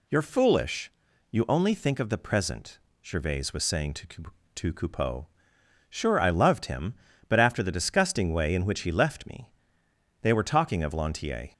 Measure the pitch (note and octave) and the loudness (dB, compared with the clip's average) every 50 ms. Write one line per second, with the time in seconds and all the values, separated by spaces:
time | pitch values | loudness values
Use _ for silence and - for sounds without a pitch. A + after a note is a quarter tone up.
0 | _ _ C#3 D3+ D3+ - - B3+ C4 A#3+ D#3+ F2 B1 - - - - - _ _ | _ _ 0 0 0 0 2 4 6 6 6 4 2 -2 -6 -10 -10 -14 _ _
1 | _ _ _ _ _ _ - G#2+ A2 - C#3+ E3+ F#3 G#3 A3 - - C#3+ C#3 C3 | _ _ _ _ _ _ 0 0 2 2 2 2 2 2 0 0 0 -2 -2 -2
2 | C3 G#2+ A2 - - - A2+ G#2 F2+ - B1+ G#1+ - - - _ _ _ _ _ | -2 -4 -4 -6 -2 0 0 0 0 -2 -6 -8 -12 -18 -20 _ _ _ _ _
3 | _ - - E2+ D2 D#2+ C#2+ C#2 C#2+ - - D2+ - - - D#2+ D2 D2 C2+ - | _ -6 -6 -4 -2 -2 -2 -2 -4 -6 -6 -4 -2 -2 -2 -2 -2 -4 -6 -8
4 | - - - - D#2+ - _ _ _ _ _ - - E2+ D#2+ - - E2 - - | -12 -16 -16 -16 -16 -16 _ _ _ _ _ -4 -4 -4 -4 -2 -6 -6 -2 -2
5 | C#2+ C2 B1 B1+ D2+ _ _ _ _ _ _ _ _ _ _ _ _ _ - - | -4 -2 -4 -6 -10 _ _ _ _ _ _ _ _ _ _ _ _ _ -10 -2
6 | - A3+ G#3+ E3 F#2 F2+ E2+ E2+ A#2+ F3+ D#3+ G#2+ - - C#2 B1 D2+ G#2 - _ | 0 2 2 4 2 2 4 4 4 4 4 2 -4 -8 -6 -6 -6 -8 -8 _
7 | _ _ _ _ _ _ A2 A2+ A#2 A#2+ - - G2+ F#2 E2 F2+ - - - G3 | _ _ _ _ _ _ 6 6 6 6 4 0 -4 -2 -2 -2 -4 0 2 2
8 | F#3+ F#3 - A#2+ F#2+ E2+ D#2+ E2 D#2 D2+ F2+ F2+ F#2 G#2 G2 - - F2+ E2 F#2+ | 2 2 0 0 0 0 2 0 0 2 0 0 0 -2 -2 -2 -4 -2 2 2
9 | C#3+ D#3 - - - - - - - _ _ _ _ _ _ _ _ _ _ _ | 0 0 0 -10 -16 -16 -16 -16 -18 _ _ _ _ _ _ _ _ _ _ _
10 | _ _ _ _ - A2 A#2 A2 G#2 - D3 D#3 E3 - - F2 D#2 D2 - D#2+ | _ _ _ _ 2 2 2 2 2 2 2 2 2 2 -2 -2 -2 -2 -2 -2
11 | D#2 D#2 D#2 - - D2 B1+ A#1 A#1 - _ | -2 -2 -4 -4 -6 -6 -6 -8 -10 -12 _